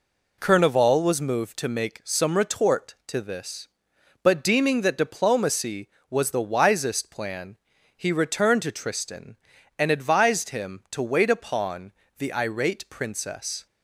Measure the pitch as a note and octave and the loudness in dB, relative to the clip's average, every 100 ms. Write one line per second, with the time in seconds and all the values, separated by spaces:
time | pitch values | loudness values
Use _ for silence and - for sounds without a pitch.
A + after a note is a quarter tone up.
0 | _ _ _ _ - F#3 E3+ B2+ A#2+ C#3+ | _ _ _ _ 4 6 6 6 4 4
1 | E3+ D#3 C#3+ A#2+ A2+ - C3+ A#2 A2+ - | 2 0 -2 -2 -4 -6 -4 -2 -4 -6
2 | - - D#3 F3+ G#3 - G3+ C3 - - | -6 -2 0 0 -2 0 2 2 -2 -20
3 | - C3 G#2 F#2 - - - _ _ _ | -8 -8 -6 -10 -10 -14 -16 _ _ _
4 | _ _ F#3 F3 F3+ A#3+ C4+ B3+ F#3+ D3 | _ _ 2 4 2 2 2 2 0 0
5 | D3+ - F#3+ B3 F3+ - A#2+ G2+ G2+ _ | -4 0 2 2 0 -2 -4 -8 -10 _
6 | _ C3 C#3 C3 G#2+ A2+ F3 F#3+ C3+ - | _ -2 0 -2 -2 2 2 2 -2 -6
7 | - - G#2 F#2 F#2 G#2+ _ _ _ _ | -8 -10 -8 -8 -12 -18 _ _ _ _
8 | F#3 D#3+ D#3 - G#3 A#3 E3 - A#2 - | -2 0 0 2 2 2 0 -6 -8 -8
9 | - F2 E2+ A#2 _ _ _ - D#3 D3+ | -10 -12 -16 -20 _ _ _ -4 0 0
10 | C3 E3 A#3 G#3 - A#2+ F#2+ F#2+ _ - | 2 4 4 2 -6 -8 -8 -12 _ -8
11 | A#2 C#3+ A3 A#3 - A#2 G2+ F2+ F#2+ _ | -2 2 2 0 -2 -4 -4 -6 -12 _
12 | _ _ C#3 A#2 A#2 A2 D3 G3 - - | _ _ -6 -4 -4 -2 -4 -4 -14 -10
13 | A#2+ G#2 - - - - _ _ | -8 -6 -10 -10 -10 -10 _ _